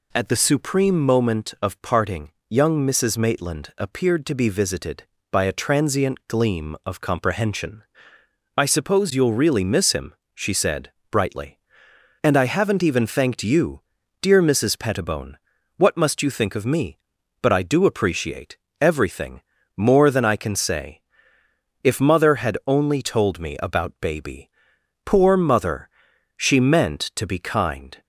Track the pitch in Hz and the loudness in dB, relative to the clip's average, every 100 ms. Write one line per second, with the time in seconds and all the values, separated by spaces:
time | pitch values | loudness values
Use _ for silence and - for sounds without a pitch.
0 | _ - 104 120 - 143 - 190 196 180 | _ -6 -2 0 2 0 0 0 2 2
1 | 135 127 120 110 - - 123 - - 117 | 2 2 2 -2 -4 -6 -6 -6 0 0
2 | 107 85 76 _ _ 113 156 156 135 131 | 0 -6 -10 _ _ 0 2 2 -2 -2
3 | 120 113 113 - 87 80 76 - 104 - | -2 0 -2 -2 -6 -10 -12 -10 -10 -2
4 | 180 170 139 127 117 92 95 92 82 73 | -2 -2 -4 -2 0 0 -2 -2 -8 -12
5 | _ _ _ 95 95 - - 143 151 135 | _ _ _ 0 0 -4 -2 0 0 0
6 | 135 - - 113 113 87 78 76 - 90 | -2 -4 -4 0 0 -2 -6 -10 -10 -10
7 | - 85 92 87 110 98 - 104 _ _ | -6 -2 -2 -2 -4 -4 -10 -14 _ _
8 | - _ _ _ _ - 139 156 139 196 | -20 _ _ _ _ -2 0 -2 2 0
9 | 202 131 127 110 165 117 92 143 - - | 2 2 2 2 2 2 2 2 0 -2
10 | 69 _ _ - - 98 95 71 65 _ | -8 _ _ -10 -6 -2 -2 -4 -10 _
11 | _ 107 92 67 71 _ _ _ _ _ | _ -2 -2 -6 -14 _ _ _ _ _
12 | _ _ 156 139 127 180 208 196 170 123 | _ _ 2 4 2 0 0 2 2 2
13 | 113 - 127 120 98 160 101 67 _ _ | 0 0 -2 -2 0 0 0 -6 _ _
14 | _ _ 190 196 165 135 110 - 117 101 | _ _ 4 6 6 2 0 -2 -4 -4
15 | 82 76 65 - _ _ _ - 190 - | -6 -8 -8 -18 _ _ _ 2 2 4
16 | 165 - 139 - 104 110 107 160 92 _ | -2 0 -6 -2 -4 -2 -4 -4 -4 _
17 | _ _ _ _ 123 95 90 156 202 - | _ _ _ _ 0 0 2 2 2 2
18 | 95 - - 62 - - _ _ 156 151 | -2 -2 -8 -10 -16 -20 _ _ 0 2
19 | 95 - 67 65 _ _ _ - 110 135 | 0 -2 -10 -12 _ _ _ 0 4 6
20 | 147 127 113 104 110 98 - 80 69 - | 6 4 0 0 -4 -4 -4 -4 -6 -18
21 | _ _ _ _ _ _ _ _ 127 - | _ _ _ _ _ _ _ _ -2 2
22 | 139 160 151 139 120 95 - 139 147 143 | 2 4 4 2 -2 -4 -2 0 0 -2
23 | - 117 101 85 80 71 90 87 85 _ | -2 0 0 -2 -8 -8 -4 -4 -4 _
24 | 87 78 71 65 - _ _ _ _ _ | -6 -6 -10 -16 -20 _ _ _ _ _
25 | - 202 185 190 165 117 90 69 - _ | 0 4 4 4 2 2 0 -6 -12 _
26 | _ _ _ _ - 135 127 165 104 73 | _ _ _ _ 0 2 4 2 0 -4
27 | - - 101 92 - 113 85 69 69 - | -10 -8 -6 -8 -4 -2 -2 -6 -16 -20